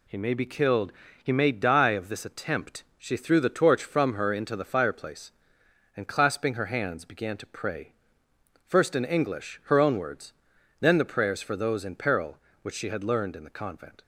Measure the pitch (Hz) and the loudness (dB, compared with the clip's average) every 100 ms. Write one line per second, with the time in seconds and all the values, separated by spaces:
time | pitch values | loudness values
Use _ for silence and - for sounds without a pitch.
0 | _ 101 110 123 123 - 143 120 98 - | _ -6 -4 -2 -4 0 2 2 0 -10
1 | - _ - 131 147 107 123 139 127 104 | -20 _ -2 2 2 2 4 6 4 2
2 | 90 107 107 - - 135 71 - _ _ | -4 -8 -8 -10 -4 -4 -4 -16 _ _
3 | - 120 - 165 123 - 165 127 - 147 | -6 -6 2 2 2 4 4 4 2 0
4 | 139 104 104 104 110 107 92 131 120 - | 0 0 -2 -2 -4 -6 -2 0 0 -2
5 | 80 71 - _ _ _ _ _ _ - | -12 -14 -20 _ _ _ _ _ _ -12
6 | 98 - 143 - 143 117 101 120 95 82 | -4 2 2 2 -4 -2 -4 -2 -4 -6
7 | - - 110 101 - - 104 80 78 _ | -14 -8 -8 -8 -12 -8 -6 -6 -14 _
8 | _ _ _ _ _ _ _ 185 175 135 | _ _ _ _ _ _ _ 2 2 -2
9 | 123 165 131 80 - - - 143 151 113 | 0 0 0 -4 -10 -18 2 4 4 2
10 | 78 73 - _ _ _ _ _ 143 170 | -4 -12 -18 _ _ _ _ _ 4 4
11 | 127 - 104 95 - 98 110 107 95 85 | 2 0 0 0 -6 -4 -2 -2 -6 -4
12 | 143 120 78 - _ _ 101 - 107 104 | 0 0 -2 -12 _ _ -10 -6 -6 -4
13 | 101 120 98 80 76 - 104 80 - - | -2 -2 -2 -8 -14 -10 -10 -10 -18 -20